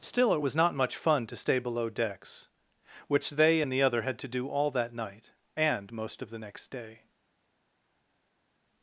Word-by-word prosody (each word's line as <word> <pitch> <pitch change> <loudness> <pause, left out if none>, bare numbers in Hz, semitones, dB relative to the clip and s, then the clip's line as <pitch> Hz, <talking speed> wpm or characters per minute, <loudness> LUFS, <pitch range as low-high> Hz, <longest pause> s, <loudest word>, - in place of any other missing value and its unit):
Still 245 -1 +3
it 150 - 0
was 140 0 -1
not 170 +2 +4
much 130 -2 0
fun 150 -8 +2
to - - -9
stay 130 - +2
below 120 -2 -3
decks, 110 -3 -5 0.6
which 145 +1 +3
they 155 +2 +5
and 145 -4 0
the 130 +1 +2
other 120 -4 +3
had 130 0 -3
to 135 - -5
do 125 +2 -3
all 145 +1 +1
that 120 -2 -1
night 110 -2 -9 0.2
and 150 -10 +1
most 110 -1 -7
of - - -8
the 115 0 -10
next 105 -2 -10
day. 110 -3 -11
125 Hz, 185 wpm, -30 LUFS, 115-145 Hz, 0.6 s, they